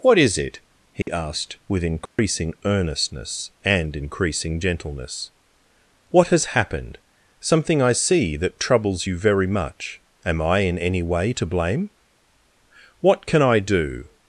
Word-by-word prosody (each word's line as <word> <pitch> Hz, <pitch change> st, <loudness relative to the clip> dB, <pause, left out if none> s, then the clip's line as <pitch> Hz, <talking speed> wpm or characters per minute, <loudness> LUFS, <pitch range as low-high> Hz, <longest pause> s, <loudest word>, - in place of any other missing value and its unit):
"What 255 Hz, -2 st, +7 dB
is 125 Hz, -, +6 dB
it?" 70 Hz, -4 st, -5 dB, 0.3 s
he -, -, -6 dB
asked 80 Hz, -3 st, -5 dB
with 95 Hz, -3 st, -1 dB
increasing 85 Hz, 0 st, -2 dB
earnestness, 95 Hz, -7 st, -2 dB
and 85 Hz, -6 st, +2 dB
increasing 80 Hz, +2 st, -3 dB
gentleness. 80 Hz, -7 st, -5 dB, 0.8 s
"What 180 Hz, 0 st, +6 dB
has 170 Hz, -3 st, +2 dB
happened? -, -, -2 dB, 0.4 s
Something 160 Hz, -2 st, +3 dB
I 125 Hz, -1 st, +5 dB
see 115 Hz, -, +3 dB
that -, -, -4 dB
troubles 100 Hz, -6 st, +1 dB
you 90 Hz, -2 st, -3 dB
very 95 Hz, +1 st, +3 dB
much. 95 Hz, -7 st, -5 dB, 0.2 s
Am 80 Hz, -1 st, -1 dB
I 85 Hz, +5 st, +2 dB
in 90 Hz, -3 st, +1 dB
any 90 Hz, +1 st, -1 dB
way 90 Hz, +7 st, -1 dB
to -, -, -3 dB
blame? 90 Hz, -, -1 dB, 1.1 s
What 190 Hz, +1 st, +4 dB
can 160 Hz, -, +4 dB
I 120 Hz, -5 st, +5 dB
do? 80 Hz, -, -2 dB
90 Hz, 140 wpm, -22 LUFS, 80-115 Hz, 1.1 s, What